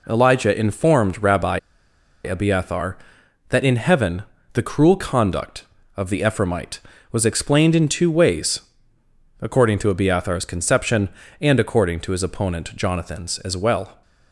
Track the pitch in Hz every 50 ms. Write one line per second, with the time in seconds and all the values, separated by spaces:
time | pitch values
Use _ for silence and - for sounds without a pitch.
0 | _ - 113 117 127 127 131 127 - 104 98 - 107 104 - - - 160 156 127
1 | 107 95 90 - 104 98 98 95 90 90 90 95 _ _ _ _ _ _ _ _
2 | _ _ _ _ - - 95 87 104 101 95 92 90 - 87 87 82 95 101 -
3 | - - _ _ _ _ _ _ _ _ 117 127 135 135 127 117 110 156 180 147
4 | 110 87 85 90 - _ _ _ _ _ _ - - - - - 147 165 196 185
5 | - - - 127 110 95 82 71 - - _ - - _ _ _ _ _ _ -
6 | 98 90 104 76 92 110 - - 104 87 87 82 - - - - _ - - -
7 | _ _ - 117 110 110 - - - - 143 147 156 165 160 165 160 143 - -
8 | 175 170 156 165 175 123 85 80 - - - - _ _ _ _ _ _ _ _
9 | _ _ _ _ _ _ _ _ - 110 - 135 123 110 104 95 - 107 95 90
10 | 98 95 90 90 - 98 90 85 - - - 87 - - 131 127 - - 120 107
11 | 101 - - - - - - _ 147 147 139 117 110 - - 120 101 87 85 82
12 | - - 95 87 92 87 - - 104 92 87 82 82 - - 80 - 95 90 87
13 | 85 - 80 - 87 85 - - - 95 90 90 92 117 113 92 95 - - _
14 | _ _ _ _ _ _